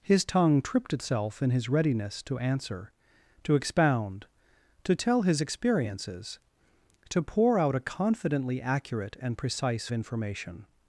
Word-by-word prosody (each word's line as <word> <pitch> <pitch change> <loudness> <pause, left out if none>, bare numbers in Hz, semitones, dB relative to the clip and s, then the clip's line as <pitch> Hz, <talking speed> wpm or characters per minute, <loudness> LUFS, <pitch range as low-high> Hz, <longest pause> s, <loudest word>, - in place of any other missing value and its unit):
His 195 -2 +4
tongue 160 -7 +5
tripped 250 - -1
itself 105 -4 -3
in 130 - +3
his 125 -1 0
readiness 130 -9 0
to 135 -3 -5
answer, 125 -6 -4 0.5
to 150 - +4
expound, 120 - +2 0.6
to 185 - +3
tell 240 +7 +2
his 170 -7 +3
experiences, 120 - -2 0.7
to 180 - +1
pour 215 +6 +3
out 145 -5 +2
a 130 - -3
confidently 145 - -1
accurate 120 -5 -3
and 125 -3 -5
precise 125 -3 -2
information. 110 -3 -6
135 Hz, 130 wpm, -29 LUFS, 115-170 Hz, 0.7 s, tongue